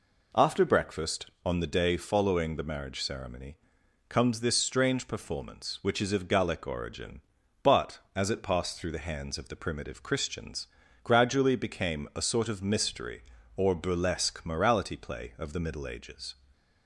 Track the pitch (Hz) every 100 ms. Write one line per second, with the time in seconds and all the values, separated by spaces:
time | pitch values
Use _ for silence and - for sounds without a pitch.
0 | _ _ _ 104 151 - 175 92 - -
1 | 80 - - _ 92 87 82 90 87 87
2 | - 104 101 90 80 76 76 73 67 65
3 | - 69 64 62 67 - _ _ _ _
4 | _ 120 123 110 120 117 - 131 131 127
5 | - 107 - 76 57 52 - - 101 -
6 | 98 101 90 101 90 78 - 62 58 57
7 | 52 - _ _ _ _ 139 110 - -
8 | _ 98 98 - - 90 - - 85 78
9 | 85 73 69 71 65 - - 73 69 -
10 | - 139 - - - - - _ _ _
11 | - 117 123 135 135 120 104 - 92 76
12 | 71 - - 117 110 98 98 104 - -
13 | 60 55 - - - - 95 87 92 87
14 | 90 85 - - 85 80 107 110 - 76
15 | - 64 58 - 78 85 82 76 65 58
16 | - - - - _ _ _ _